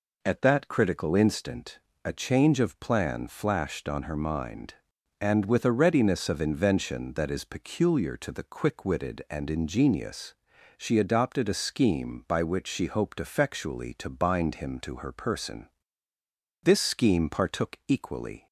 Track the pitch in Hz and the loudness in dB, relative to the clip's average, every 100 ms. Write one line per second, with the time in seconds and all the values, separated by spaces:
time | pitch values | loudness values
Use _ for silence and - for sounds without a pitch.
0 | _ _ 98 92 131 143 - - 95 80 | _ _ -2 4 4 4 0 0 2 2
1 | 78 95 107 - - 60 - - _ _ | 2 4 4 2 -8 -10 -14 -20 _ _
2 | - - - 127 151 135 110 - - 113 | -10 -8 0 4 4 4 0 -2 -2 0
3 | 80 60 60 - 104 98 73 - - 73 | 0 -4 -8 -4 -2 0 -2 -8 -6 -6
4 | 76 76 78 76 60 55 55 - _ _ | -4 -4 -2 -4 -6 -10 -16 -18 _ _
5 | _ _ 104 107 98 120 127 117 170 160 | _ _ 0 2 4 2 2 2 4 4
6 | 107 87 - 76 78 73 101 98 - 64 | 4 2 -2 -2 -2 2 2 2 0 -8
7 | 64 76 73 71 - - - - 170 156 | -6 -4 -4 -4 -8 -14 -14 0 2 2
8 | 78 60 - 73 - - 151 - 95 78 | -2 -6 -10 -10 -12 -2 -2 -2 -2 -2
9 | 64 58 - 76 71 78 80 101 143 82 | -2 -10 -8 -6 -2 -2 0 4 4 4
10 | 53 - - _ _ _ - _ - 110 | -4 -12 -16 _ _ _ -20 _ 0 2
11 | 95 113 127 - 104 95 - - 123 73 | 4 2 2 -2 -2 -2 -6 2 2 2
12 | 62 60 - 82 82 92 - - 85 107 | -4 -10 -2 0 0 -2 -4 -4 -2 -2
13 | 101 - 82 - 143 - 78 62 60 - | -4 -4 -6 -2 -2 -2 -8 -6 -8 -10
14 | - 65 87 90 80 67 69 64 - 64 | -12 0 0 2 0 -2 -8 -8 -10 -10
15 | 69 - 120 98 - 55 - _ _ _ | -10 -6 -4 -4 -6 -12 -16 _ _ _
16 | _ _ _ _ _ _ 170 202 - - | _ _ _ _ _ _ 2 4 2 2
17 | 113 87 78 - 92 - 113 - - 139 | 4 4 2 0 -2 -2 -6 -6 -2 -2
18 | - 64 57 53 _ | -2 -8 -8 -12 _